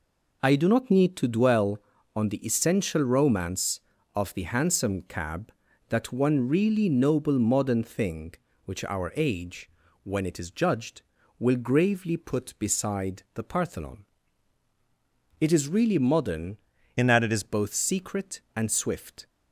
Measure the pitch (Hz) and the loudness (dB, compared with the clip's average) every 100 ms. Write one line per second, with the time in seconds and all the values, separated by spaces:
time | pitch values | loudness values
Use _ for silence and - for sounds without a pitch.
0 | _ _ _ _ 135 143 175 247 254 190 | _ _ _ _ 2 4 4 2 4 4
1 | 185 185 127 113 127 117 101 101 _ _ | 4 2 -2 4 4 4 2 -2 _ _
2 | _ 107 107 101 113 - 160 196 - 160 | _ -4 -2 -2 -4 -2 2 0 0 -2
3 | 131 127 147 101 87 92 - - _ _ | 2 2 4 2 -2 -4 -6 -6 _ _
4 | _ 104 101 - 85 120 170 - 113 95 | _ -6 -4 -6 -4 -2 0 0 -2 -4
5 | - - 78 85 110 _ _ _ _ 113 | -6 -8 -6 -8 -12 _ _ _ _ -6
6 | - 127 143 147 123 170 214 214 202 127 | -4 -2 0 2 2 2 2 2 2 4
7 | 139 156 151 135 113 135 131 117 110 - | 4 2 2 2 4 4 2 0 -2 -4
8 | 101 80 80 - _ _ - 95 - 98 | -4 -4 -12 -16 _ _ -10 -8 -6 -6
9 | 87 - 156 90 90 - - _ _ _ | -4 -2 -2 -2 -8 -14 -20 _ _ _
10 | 98 98 92 - 87 - 175 113 110 - | -4 -2 -2 -6 -12 -2 0 0 -6 -18
11 | _ _ _ _ 117 127 117 139 185 196 | _ _ _ _ 0 0 2 2 2 -2
12 | 165 165 - 127 - - 104 - 107 101 | -4 -6 -4 -6 -6 -6 -4 -2 -2 -2
13 | 95 98 _ - - 180 170 - 71 80 | -4 -6 _ -14 -6 -4 -4 -6 -12 -14
14 | _ _ _ _ _ _ _ _ _ _ | _ _ _ _ _ _ _ _ _ _
15 | _ _ _ _ 156 165 139 202 233 180 | _ _ _ _ 2 2 2 0 2 2
16 | 127 160 117 80 87 107 _ _ _ - | 4 2 0 -6 -8 -12 _ _ _ 0
17 | 123 117 113 110 - 107 104 - - 190 | 4 4 4 -2 -2 -4 -2 -4 -4 -4
18 | - 202 - - _ - 110 - - 95 | -4 -10 -8 -16 _ -6 -2 -2 -2 -6
19 | - - - _ _ | -10 -20 -20 _ _